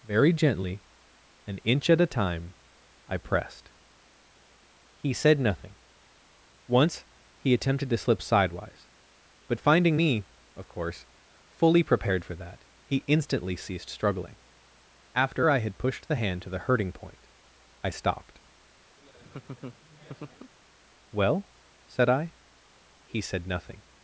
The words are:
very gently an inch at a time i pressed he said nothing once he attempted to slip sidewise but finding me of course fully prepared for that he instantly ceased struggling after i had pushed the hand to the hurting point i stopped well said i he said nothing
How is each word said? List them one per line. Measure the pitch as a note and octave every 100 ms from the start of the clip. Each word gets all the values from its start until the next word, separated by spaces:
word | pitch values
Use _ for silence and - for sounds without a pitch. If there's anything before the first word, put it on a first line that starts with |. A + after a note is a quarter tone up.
very | G#2+ G#2 D3
gently | E3 D3+ F#2 F#2+ G2 - _ _ _ _ _
an | - F#2+
inch | A2 C3+ -
at | E3
a | F3
time | A#2 F#2+ E2+ E2+ - _ _ _ _ -
i | F#2+
pressed | - F#2 - - - _ _ _ _ _ _ _ _ _ _ _ _
he | _ C#3+
said | A#2+ D3+ D3+
nothing | A#2+ F#2 F#2 - _ _ _ _ _ _ _ _ -
once | B2 D#3+ - - _ _ _
he | C3+
attempted | B2 C#3 C3+ C3
to | A#2
slip | - A2
sidewise | - G#2 F#2 F2 G#2+ - - _ _ _ _ _ -
but | A#2
finding | D3 E3 F3 D3+
me | E3 A2+ - - _
of | - -
course | - E2+ - - _ _ _ _
fully | - E3 F3
prepared | E3 A#2+ A2 F#2+
for | - F2
that | F#2 - _ _
he | _ C#3 -
instantly | D#3 D3 A#2+ F#2 F2+
ceased | - F2+ -
struggling | - G#2 F#2+ F2+ - _ _ _ _ _ _ _
after | B2 C3+ - D#3+
i | C#3
had | A2 -
pushed | B2+ - -
the |
hand | C3 G#2+ F2+
to | F#2
the | F#2 -
hurting | B2 F#2+
point | - F2 - - _ _ _ _ _
i | G2
stopped | - F#2+ - - - _ _ _ _ _ _ - - - C#3 - - C3 - _ - - C#3+ D3 - C4 _ _ _ _ _ _
well | G2+ G2 F3 - _ _ _
said | _ - A#2+
i | C3 E3 - _ _ _ _ _ _
he | _ A#2
said | - F#2 F2
nothing | F2+ - - _ _